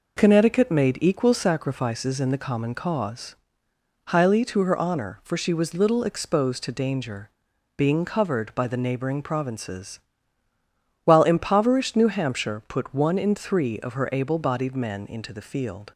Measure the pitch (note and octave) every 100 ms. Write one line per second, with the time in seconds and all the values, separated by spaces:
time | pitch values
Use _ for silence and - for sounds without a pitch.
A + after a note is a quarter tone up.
0 | _ - G#3 G#3 A3 B3+ B3 D#3 C3+ C3
1 | E3 - A#3+ A#3+ F#3+ D#3+ - - B2 A2+
2 | C3 C3 C3 C3+ - A#2 A#2 A#2+ F3+ D3+
3 | G2+ A#2+ - - _ _ _ _ _ _
4 | - F3 F3+ G#3+ B3 G#3 F3+ G3+ F3 E3+
5 | G2+ - - E3+ - E3 E3 E3+ G#3 A#3
6 | A3 - - D#3+ C3 B2+ - A#2+ C3+ C3+
7 | A2+ G2+ G#2+ _ _ _ _ - C#3+ D#3
8 | F3 A3 G3 B2 G#2+ - B2 B2 B2 B2
9 | C3 C#3 C#3+ D#3 C#3 A2 - F#2 G2 -
10 | _ _ _ _ _ _ _ _ _ _
11 | - D#3+ D#3 E3+ - G3+ A#3 C4 B3+ A3
12 | A3+ G3+ D3 A#2+ A#2 G#2+ _ C#3 - C3
13 | D3+ F#3+ G3+ G3+ - F#3+ B2+ G#2+ B2 B2+
14 | C3 C3+ C3+ D#3+ D3+ B2 C3 C3 A#2 G2+
15 | G2+ A2+ - G#2 - C#3 B2 F#2 G2+